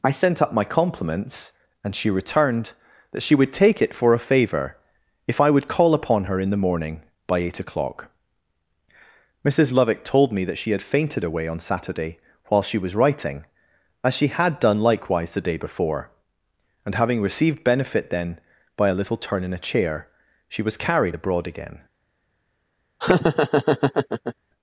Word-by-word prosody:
I 135 Hz, -, +3 dB
sent 170 Hz, +5 st, +4 dB
up -, -, +1 dB
my 105 Hz, -2 st, +1 dB
compliments; 165 Hz, -, +1 dB, 0.3 s
and 100 Hz, -1 st, -6 dB
she 110 Hz, -, +3 dB
returned, 115 Hz, +4 st, 0 dB, 0.4 s
that -, -, -5 dB
she 150 Hz, -, +8 dB
would 135 Hz, -1 st, +2 dB
take 205 Hz, +2 st, +5 dB
it -, -, +1 dB
for 120 Hz, -1 st, +3 dB
a 120 Hz, -, +2 dB
favour 120 Hz, -, 0 dB, 0.5 s
if 120 Hz, -, -3 dB
I 145 Hz, +1 st, +6 dB
would 140 Hz, -1 st, +2 dB
call 170 Hz, -3 st, +3 dB
upon 115 Hz, -9 st, 0 dB
her 95 Hz, 0 st, -4 dB
in 95 Hz, +1 st, -2 dB
the 100 Hz, -1 st, -1 dB
morning 80 Hz, -3 st, -3 dB, 0.2 s
by 90 Hz, -, 0 dB
eight 85 Hz, 0 st, -3 dB
o'clock. -, -, -8 dB, 1.3 s
Missus 145 Hz, 0 st, +5 dB
Lovick 125 Hz, -3 st, +2 dB
told 135 Hz, -3 st, +3 dB
me 95 Hz, -2 st, -2 dB
that -, -, -6 dB
she 110 Hz, -, -2 dB
had 100 Hz, -2 st, -1 dB
fainted 145 Hz, -, -1 dB
away 80 Hz, -1 st, -4 dB
on 80 Hz, 0 st, -7 dB
Saturday, 80 Hz, 0 st, -4 dB, 0.3 s
while 105 Hz, -1 st, +2 dB
she 110 Hz, +3 st, 0 dB
was 95 Hz, -2 st, -6 dB
writing, 115 Hz, -, 0 dB, 0.6 s
as 130 Hz, 0 st, +4 dB
she 145 Hz, +2 st, +3 dB
had 170 Hz, +1 st, -1 dB
done 105 Hz, 0 st, +3 dB
likewise 100 Hz, -7 st, 0 dB
the -, -, -5 dB
day -, -, -2 dB
before; -, -, -5 dB, 0.8 s
and -, -, -6 dB
having 115 Hz, 0 st, 0 dB
received 150 Hz, -, +1 dB
benefit 125 Hz, +2 st, 0 dB
then 85 Hz, -1 st, -5 dB, 0.4 s
by 105 Hz, -, +2 dB
a 95 Hz, -, +1 dB
little 100 Hz, +5 st, -3 dB
turn 100 Hz, -3 st, -3 dB
in 90 Hz, 0 st, -7 dB
a 90 Hz, -, -7 dB
chair, 75 Hz, -1 st, -2 dB, 0.4 s
she -, -, -5 dB
was 110 Hz, 0 st, +2 dB
carried 105 Hz, -, 0 dB
abroad 85 Hz, +1 st, -4 dB
again. -, -, -14 dB
110 Hz, 165 wpm, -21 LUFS, 90-135 Hz, 1.3 s, she